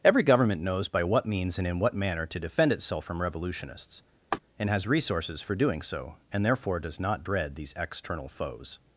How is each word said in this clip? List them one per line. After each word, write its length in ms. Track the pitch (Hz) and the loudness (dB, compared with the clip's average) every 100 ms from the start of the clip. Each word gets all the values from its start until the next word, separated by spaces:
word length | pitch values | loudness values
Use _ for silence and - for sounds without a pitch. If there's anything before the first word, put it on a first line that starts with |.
Every 200 | 175 240 | 6 6
government 400 | 143 127 117 90 | 6 6 6 2
knows 260 | 92 92 98 | 0 -2 0
by 140 | 92 | 0
what 240 | 87 120 110 | 2 2 2
means 320 | 98 90 90 | 0 0 0
and 80 | 90 | 0
in 100 | 87 | 2
what 160 | 107 | 0
manner 320 | 101 98 82 | 0 -2 -2
to 140 | 82 90 | -4 -6
defend 320 | 82 - 160 | -2 4 4
itself 340 | - - 80 | 4 0 -2
from 180 | - 85 | -4 -2
revolutionists, 800 | 87 82 90 90 67 - - - _ _ _ - _ _ | -2 -2 -4 -6 -8 -10 -10 -12 _ _ _ -6 _ _
and 120 | 107 | 0
has 160 | 104 104 | 0 2
resources 560 | 151 - 87 80 76 | 0 0 -2 -2 -8
for 120 | - | -4
doing 280 | 98 139 80 | 2 2 2
so, 320 | - 78 65 - _ | -4 -6 -8 -14 _
and 100 | 101 | 0
therefore 380 | 104 127 104 87 | 2 2 0 -4
does 180 | 82 76 | -4 -4
not 260 | 95 87 | -2 -2
dread 340 | 82 98 76 73 | -2 -2 -2 -6
these 180 | 73 - | -10 -8
external 520 | 85 - - 82 69 | -6 -8 -6 -8 -8
foes. 500 | - 73 57 69 - _ | -8 -8 -6 -10 -12 _